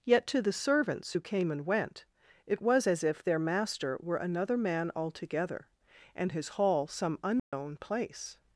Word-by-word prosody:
Yet 240 -1 +6
to 270 -2 +2
the 200 -4 +1
servants 285 +7 +1
who 180 - -1
came 180 -2 0
and 145 -1 -5
went, 205 +4 0 0.4
it 205 0 0
was 245 +1 +5
as 175 -3 +3
if 155 -1 +1
their 170 -3 +2
master 165 -5 0
were 170 0 -1
another 180 +7 0
man 170 -7 0
altogether, 160 +1 -4 0.5
and 180 +1 -1
his 155 -3 -4
hall 190 -9 +3
some 160 -1 -3
unknown 150 - -2
place. 220 +7 -5
180 Hz, 170 wpm, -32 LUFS, 160-210 Hz, 0.5 s, Yet